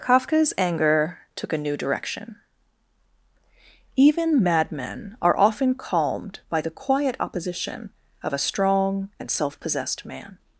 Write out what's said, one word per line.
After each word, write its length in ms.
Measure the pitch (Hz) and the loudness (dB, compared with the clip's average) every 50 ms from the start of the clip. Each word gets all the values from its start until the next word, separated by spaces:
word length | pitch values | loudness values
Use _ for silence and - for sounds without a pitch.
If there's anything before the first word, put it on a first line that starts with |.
Kafka's 500 | - - 247 262 262 - 320 311 311 - - | 4 4 2 2 4 2 2 2 2 2 0
anger 600 | - 185 180 170 160 156 151 156 156 151 175 170 - - _ _ | -2 -2 0 0 2 2 4 4 4 2 0 -4 -12 -20 _ _
took 180 | - - - 160 | -10 -4 -4 -4
a 60 | 151 | -2
new 180 | 147 147 147 | -2 -4 -4
direction. 600 | 147 147 139 139 - - - - - - - 214 _ _ _ _ _ _ _ _ _ _ _ _ _ _ _ _ _ _ _ _ _ _ _ _ _ - - - _ _ _ _ | -2 -2 -4 -4 -4 -4 -8 -10 -10 -10 -14 -16 _ _ _ _ _ _ _ _ _ _ _ _ _ _ _ _ _ _ _ _ _ _ _ _ _ -20 -20 -20 _ _ _ _
Even 460 | - 269 294 302 330 330 330 320 269 | 6 6 6 6 4 0 2 2 4
madmen 760 | 180 175 170 160 156 - 165 143 123 95 101 123 - 190 - - | 4 4 4 2 2 0 -4 -8 -8 -8 -10 -10 -12 -14 -10 0
are 160 | - 175 - | 2 2 4
often 380 | - 196 220 220 - 269 254 254 | 6 4 2 4 2 0 0 0
calmed 640 | 254 - - - 165 151 135 113 95 - - - - _ _ | 0 -4 -2 0 0 2 2 -2 -4 -6 -10 -14 -16 _ _
by 140 | 170 160 | -4 -2
the 80 | 156 165 | -2 -4
quiet 480 | - - - - 269 277 294 269 - - | -8 -6 -2 0 0 2 2 -2 -2 -2
opposition 720 | - - - 165 165 180 175 - - - - - - 190 _ _ _ _ _ _ | -4 -4 -4 -6 -6 -6 -6 -6 -8 -8 -8 -10 -12 -14 _ _ _ _ _ _
of 100 | - - | -6 -6
a 60 | 143 139 | -4 -4
strong 720 | - - - - 196 196 196 196 190 196 196 196 196 202 _ | -4 -4 0 0 2 2 4 2 2 0 0 -2 -6 -8 _
and 120 | _ 247 240 | _ -8 -6
self 280 | - - 156 143 - | -2 -2 -2 -4 -4
possessed 460 | _ - 165 - 143 131 131 - - - | _ -6 -4 -4 -2 -4 -4 -8 -10 -10
man. 340 | 135 131 131 - - 180 - _ _ _ | -12 -12 -12 -14 -16 -20 -20 _ _ _